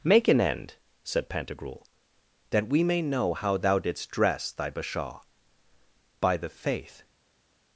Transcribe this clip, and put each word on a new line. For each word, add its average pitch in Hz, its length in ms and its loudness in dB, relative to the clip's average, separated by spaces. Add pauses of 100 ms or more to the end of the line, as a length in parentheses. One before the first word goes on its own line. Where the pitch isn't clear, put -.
Make 214 240 6
an 135 140 6
end, 65 360 -2 (260)
said - 260 -2
Pantagruel, 73 560 -8 (640)
that 107 200 0
we 151 140 2
may 175 200 0
know 123 320 0
how 98 220 0
thou 98 200 2
didst 87 320 -4
dress 95 420 0
thy 73 200 -6
Bashaw. 76 500 -8 (1000)
By 92 180 2
the 82 120 -8
faith - 540 -6 (720)